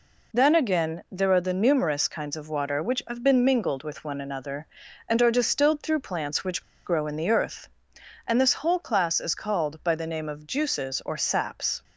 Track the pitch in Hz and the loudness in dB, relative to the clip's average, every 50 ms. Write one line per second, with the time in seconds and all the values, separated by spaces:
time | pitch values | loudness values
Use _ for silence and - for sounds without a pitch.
0 | _ _ _ _ _ _ - 233 254 294 311 330 269 208 185 170 160 160 160 170 | _ _ _ _ _ _ 2 4 6 6 6 4 4 2 2 2 2 0 -2 -6
1 | - _ - 175 196 190 190 180 175 185 180 185 208 262 294 269 196 160 147 147 | -8 _ -2 0 2 4 4 4 4 2 0 2 4 4 4 4 2 0 0 -2
2 | - - - 165 151 147 143 160 151 156 156 147 143 - 143 147 165 208 262 254 | -2 -4 -4 -6 -6 -6 -6 -8 -6 -4 -2 -2 -2 0 -2 -2 0 -2 -2 -4
3 | - - 240 240 240 277 269 247 247 262 269 240 190 160 139 131 151 156 143 - | -4 -8 -10 0 2 4 4 6 4 4 2 2 0 0 -2 -2 -4 -8 -10 -8
4 | - 151 143 139 139 139 135 135 131 143 139 147 156 _ _ - - - - - | -6 -6 -6 -4 -6 -6 -6 -6 -6 -6 -8 -8 -8 _ _ -20 -20 -20 -20 -20
5 | - - 233 233 240 233 226 247 233 - - - 285 302 311 294 - - 311 294 | -4 -2 2 4 4 4 4 2 0 0 0 2 4 2 2 0 0 -2 -2 -2
6 | - - 185 165 151 147 147 - - 190 175 - _ _ _ _ _ - 175 156 | -2 -4 -4 -4 -4 -4 -4 -4 -4 -4 -4 -4 _ _ _ _ _ 0 0 0
7 | 151 151 147 156 160 190 233 196 139 131 - - - - _ _ _ _ _ - | 0 -2 -4 -2 0 2 2 2 2 -2 -6 -16 -18 -20 _ _ _ _ _ -20
8 | - - - - _ - 226 240 262 254 - - - 330 359 349 - - 233 196 | -20 -20 -20 -14 _ 0 2 2 2 2 0 0 0 0 0 0 -2 0 0 2
9 | 175 165 165 - - 165 - - - 208 214 180 156 147 143 - - 175 160 160 | 2 2 -2 -4 -4 -4 -6 -6 -4 -2 0 0 0 -2 -4 -2 -2 -2 0 0
10 | 165 165 165 160 156 151 147 151 151 - - 269 - - - - 135 135 135 - | -2 -4 -4 -4 -4 -4 -6 -8 -8 -6 -2 -2 -2 -2 -2 -4 -4 -6 -6 -6
11 | - - 156 143 - - - 180 131 107 - - - - - - _ _ _ | -6 -6 -6 -4 -4 -2 -2 -2 -2 -4 -6 -6 -6 -6 -6 -6 _ _ _